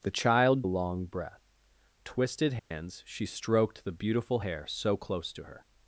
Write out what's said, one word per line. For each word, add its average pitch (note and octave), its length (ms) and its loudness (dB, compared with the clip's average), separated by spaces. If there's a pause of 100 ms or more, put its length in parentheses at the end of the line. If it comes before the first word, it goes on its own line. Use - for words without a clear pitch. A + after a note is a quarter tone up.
The G2+ 80 -2
child B2+ 520 4
a A#2 40 -4
long F2+ 400 0
breath. F2 360 -8 (640)
Twisted C3 480 0
hands F2 520 -8
she - 220 -6
stroked - 580 0
the G2 80 -4
beautiful A2+ 480 0
hair E2+ 300 -4
so G2+ 300 0
close - 360 -6
to D#2 100 -12
her. - 220 -18 (220)